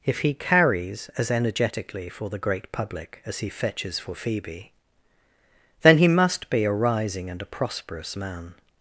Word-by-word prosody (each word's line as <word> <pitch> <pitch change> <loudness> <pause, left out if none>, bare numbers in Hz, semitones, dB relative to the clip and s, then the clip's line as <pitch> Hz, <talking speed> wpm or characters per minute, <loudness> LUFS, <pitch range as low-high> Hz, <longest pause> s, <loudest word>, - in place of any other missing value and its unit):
If 135 -3 -1
he 150 -1 +2
"carries" 110 - +2
as 120 -3 -2
energetically 110 -5 -2
for 105 +3 -9
the 105 - -6
great 95 -1 -4
public - - -8
as - - -6
he - - -5
fetches - - -4
for - - -10
Phoebe, 100 -7 -7 1.1
then 160 0 +11
he 175 +1 +7
must 180 +2 +3
be 115 -4 +2
a 105 - +1
rising 105 -4 -1
and 90 - -9
a - - -13
prosperous 80 +3 -6
man. 90 -3 -10
105 Hz, 165 wpm, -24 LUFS, 95-125 Hz, 1.1 s, then